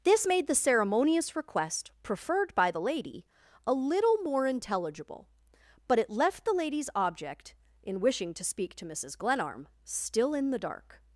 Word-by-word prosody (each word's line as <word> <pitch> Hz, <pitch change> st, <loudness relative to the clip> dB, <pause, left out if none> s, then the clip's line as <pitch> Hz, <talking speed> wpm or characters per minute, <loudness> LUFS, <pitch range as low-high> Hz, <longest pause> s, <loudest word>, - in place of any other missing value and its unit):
This 415 Hz, +2 st, +6 dB
made 365 Hz, -1 st, +3 dB
the 300 Hz, -, +1 dB
ceremonious 260 Hz, +7 st, +4 dB
request 160 Hz, -, -3 dB
preferred 340 Hz, -, -2 dB
by 180 Hz, -, +5 dB
the 165 Hz, -2 st, -4 dB
lady 300 Hz, -, -4 dB, 0.4 s
a -, -, +3 dB
little 365 Hz, -, +3 dB
more 275 Hz, -5 st, +1 dB
intelligible 190 Hz, -, -4 dB, 0.6 s
but 250 Hz, -3 st, +5 dB
it 225 Hz, -, 0 dB
left 300 Hz, -, +1 dB
the 450 Hz, -, +1 dB
lady's 300 Hz, -5 st, -2 dB
object 165 Hz, -, -3 dB, 0.3 s
in 195 Hz, -1 st, -6 dB
wishing 215 Hz, -8 st, +1 dB
to 175 Hz, -, -11 dB
speak 185 Hz, 0 st, -3 dB
to 180 Hz, -, -12 dB
Missus 155 Hz, -4 st, -7 dB
Glenarm 255 Hz, +7 st, -2 dB, 0.2 s
still 245 Hz, +6 st, 0 dB
in 275 Hz, -2 st, 0 dB
the 245 Hz, -, -1 dB
dark. -, -, -10 dB
255 Hz, 160 wpm, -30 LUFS, 185-310 Hz, 0.6 s, This